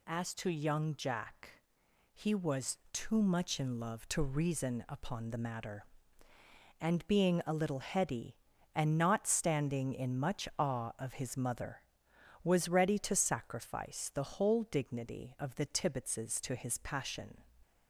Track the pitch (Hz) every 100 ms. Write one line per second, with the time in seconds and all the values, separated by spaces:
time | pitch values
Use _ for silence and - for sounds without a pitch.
0 | - 170 180 - 190 160 151 151 156 147
1 | 135 117 101 - - - _ _ _ _
2 | _ - 208 208 170 135 123 - - -
3 | - 220 202 175 180 - 135 120 117 113
4 | - - 143 139 170 160 131 120 - -
5 | - 117 113 117 117 113 110 104 - -
6 | _ - - - - - - _ 165 170
7 | - 202 185 170 - 156 156 180 - 190
8 | 185 120 120 - _ _ _ - 156 160
9 | 170 220 - - 175 151 143 139 131 127
10 | 127 127 151 202 - - 143 127 117 -
11 | 131 - 127 - 127 120 104 - _ _
12 | _ _ - - 165 180 170 180 185 208
13 | - 190 - 127 - - - 113 101 -
14 | - - 139 - 202 233 214 143 - 117
15 | 113 107 123 - 139 - 147 - 185 131
16 | - - 117 - - 127 123 - - 139
17 | - - - - - - - _